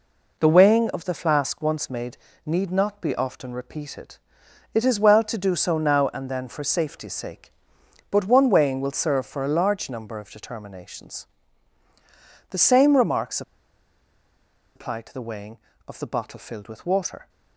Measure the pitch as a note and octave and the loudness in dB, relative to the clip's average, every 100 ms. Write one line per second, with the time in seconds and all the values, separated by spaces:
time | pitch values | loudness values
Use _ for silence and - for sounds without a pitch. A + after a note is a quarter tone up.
0 | _ _ _ _ D#3 E3 G3+ A3+ A3+ - | _ _ _ _ 6 8 8 6 2 -4
1 | - E3 E3 D3+ C#3 - D#3 D#3 - B2 | -6 -2 2 2 0 -2 -2 -2 -4 -6
2 | B2 - _ _ - E3+ F#3+ F#3 G#3 - | -6 -10 _ _ -4 -2 0 0 0 -2
3 | D#3+ - B2+ - B2+ B2 - D#3 D3 - | -4 -2 -2 -4 -10 -8 -8 -10 -10 -12
4 | - - _ _ _ - _ A3 A#3+ G3+ | -14 -20 _ _ _ -20 _ 0 0 4
5 | G#3 G#3+ A3 G#3 G3 F3 - D#3+ D#3 C#3+ | 6 6 4 -2 0 0 0 0 2 2
6 | C#3 C3+ C3 C3 B2+ - C#3+ - D#3 - | 2 -2 -6 -6 -6 -8 -4 -2 -4 -6
7 | G2+ - G2+ E2+ - _ _ _ _ _ | -12 -10 -10 -12 -20 _ _ _ _ _
8 | _ G3+ F#3+ B3+ C4+ F#3 C#3+ C3 C#3 - | _ -2 4 4 6 4 4 0 -4 -4
9 | E3 C3+ B2+ C#3+ C#3 D#3 F#3+ G3+ - A#2 | -2 -2 -2 -6 -2 0 0 -2 -6 -10
10 | G#2+ G#2+ G#2 G#2+ - A2+ G#2 F#2+ F2+ - | -8 -10 -10 -16 -12 -12 -12 -14 -14 -18
11 | - - - _ _ _ _ _ _ _ | -14 -16 -16 _ _ _ _ _ _ _
12 | _ _ - - _ F3+ - B3+ D4 C#4+ | _ _ -20 -20 _ -2 4 6 6 4
13 | F#3+ B2+ - - - _ _ _ _ _ | 4 0 -4 -8 -10 _ _ _ _ _
14 | _ _ _ _ _ _ _ _ - A#2 | _ _ _ _ _ _ _ _ -8 -8
15 | - C3+ A#2 G#2+ G#2 A#2 _ _ - - | -8 -10 -8 -8 -10 -16 _ _ -16 -10
16 | C#3+ B2 A2 A2+ - A2 G2+ A2 E3+ F#3+ | -4 -4 -6 -16 -10 -12 -10 -10 -2 -2
17 | F3+ - - _ _ | -2 -12 -20 _ _